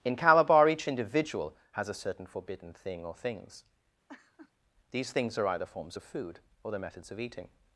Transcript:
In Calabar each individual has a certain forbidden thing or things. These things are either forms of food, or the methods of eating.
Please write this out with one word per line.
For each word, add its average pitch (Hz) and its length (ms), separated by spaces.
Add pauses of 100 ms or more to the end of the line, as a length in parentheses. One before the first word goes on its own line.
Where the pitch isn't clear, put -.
In 123 120
Calabar 160 520
each 156 200
individual 120 680 (180)
has 101 140
a 104 60
certain 95 320
forbidden 90 480
thing 87 320
or 82 80
things. - 520 (1200)
These 127 220
things 120 260
are 107 120
either 90 180
forms 87 320
of 101 80
food, 90 360 (220)
or 110 100
the 104 60
methods 90 320
of 101 100
eating. 117 280 (280)